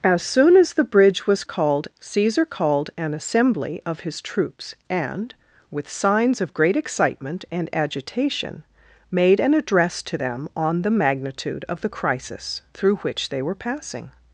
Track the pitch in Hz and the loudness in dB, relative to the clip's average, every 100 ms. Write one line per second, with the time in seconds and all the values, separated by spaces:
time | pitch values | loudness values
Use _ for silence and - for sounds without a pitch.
0 | 190 175 - 254 302 370 339 - 247 202 | 2 0 0 4 8 8 6 2 2 6
1 | 196 190 - 196 - - 151 143 - _ | 6 6 0 0 -2 -2 0 0 -4 _
2 | - 208 214 220 320 - 156 143 156 - | -4 0 2 2 -2 0 2 2 -2 -6
3 | 160 151 - 226 254 180 127 165 - 160 | -6 -4 -2 2 2 2 -4 -6 -6 -6
4 | 170 - - - 151 - - - _ 185 | -8 -10 -6 -2 -2 -4 -18 -20 _ -4
5 | 135 143 240 - _ _ _ 147 - - | -4 -6 -10 -12 _ _ _ -10 -8 -2
6 | 196 208 240 254 175 - 160 254 - - | 2 2 2 0 -4 2 2 2 -4 0
7 | 151 - 135 180 - 175 165 160 147 143 | 0 0 -8 -8 -6 -6 -4 -2 -2 -4
8 | - 240 277 - - - - _ _ _ | -6 -2 -2 -2 -8 -12 -18 _ _ _
9 | _ 180 180 202 247 311 - 185 170 - | _ 2 4 6 4 2 4 2 2 -2
10 | - 160 131 120 151 - 160 170 190 220 | -8 -4 -4 -4 -6 -2 0 0 0 2
11 | 143 135 135 - 147 143 - 170 214 - | 2 0 -4 -6 -8 -6 -8 -6 -6 -4
12 | 160 127 - - - - _ - 196 208 | -2 -2 -6 -12 -10 -12 _ -2 0 0
13 | 147 - - 135 139 190 240 285 - 123 | -4 -6 -6 -4 -4 -6 -8 -8 -10 -12
14 | 123 _ _ | -12 _ _